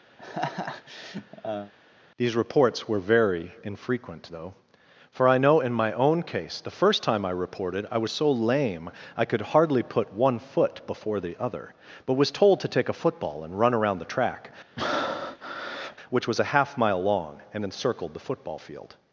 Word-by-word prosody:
These 120 Hz, -1 st, 0 dB
reports 115 Hz, -, +2 dB
were 105 Hz, -2 st, 0 dB
very 95 Hz, -4 st, +3 dB
infrequent 105 Hz, -3 st, -7 dB
though, -, -, -13 dB, 0.6 s
for 130 Hz, 0 st, +5 dB
I 130 Hz, -, +7 dB
know 145 Hz, +5 st, +6 dB
in 125 Hz, -, -1 dB
my 110 Hz, -2 st, +1 dB
own 155 Hz, +7 st, +3 dB
case, 155 Hz, -, -6 dB
the -, -, -12 dB
first 205 Hz, +3 st, +5 dB
time 110 Hz, -5 st, +1 dB
I 90 Hz, -, -2 dB
reported, 90 Hz, +2 st, -5 dB
I 115 Hz, -, -1 dB
was 110 Hz, -1 st, -2 dB
so 150 Hz, +6 st, +1 dB
lame 115 Hz, -, 0 dB, 0.2 s
I -, -, +1 dB
could -, -, -1 dB
hardly 155 Hz, -5 st, +4 dB
put 110 Hz, -, -3 dB
one 125 Hz, +3 st, +3 dB
foot -, -, -1 dB
before 105 Hz, -2 st, -4 dB
the 85 Hz, -2 st, -8 dB
other, -, -, -6 dB, 0.3 s
but 130 Hz, -, +1 dB
was 140 Hz, 0 st, +4 dB
told 190 Hz, +4 st, +6 dB
to -, -, -2 dB
take 125 Hz, -3 st, 0 dB
a -, -, 0 dB
football 160 Hz, -, -3 dB
and 90 Hz, +5 st, -10 dB
run 120 Hz, +1 st, +5 dB
around 105 Hz, -5 st, +1 dB
the 85 Hz, -, -11 dB
track, -, -, -2 dB, 1.6 s
which 125 Hz, -1 st, 0 dB
was 115 Hz, -2 st, -1 dB
a -, -, +3 dB
half 140 Hz, -1 st, +2 dB
mile 105 Hz, -7 st, +2 dB
long 90 Hz, -6 st, -1 dB
and 105 Hz, -1 st, -5 dB
encircled 95 Hz, -, -4 dB
the -, -, -14 dB
football -, -, -7 dB
field. -, -, -16 dB
115 Hz, 170 wpm, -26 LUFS, 100-135 Hz, 1.6 s, I